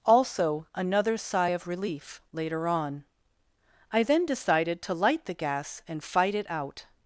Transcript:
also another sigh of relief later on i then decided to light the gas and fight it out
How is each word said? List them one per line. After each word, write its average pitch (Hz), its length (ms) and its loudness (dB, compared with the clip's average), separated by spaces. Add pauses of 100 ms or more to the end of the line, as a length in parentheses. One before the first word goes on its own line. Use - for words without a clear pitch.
also 175 680 4
another 202 420 0
sigh 180 360 0
of 175 180 -2
relief 175 540 -8 (100)
later 160 380 -2
on 147 340 -2 (880)
i 226 120 2
then 302 260 4
decided 170 560 0
to 185 120 -4
light 226 300 2
the 180 100 -6
gas 143 520 -6
and 156 160 -8
fight 190 320 2
it 208 160 -4
out 151 360 -8 (200)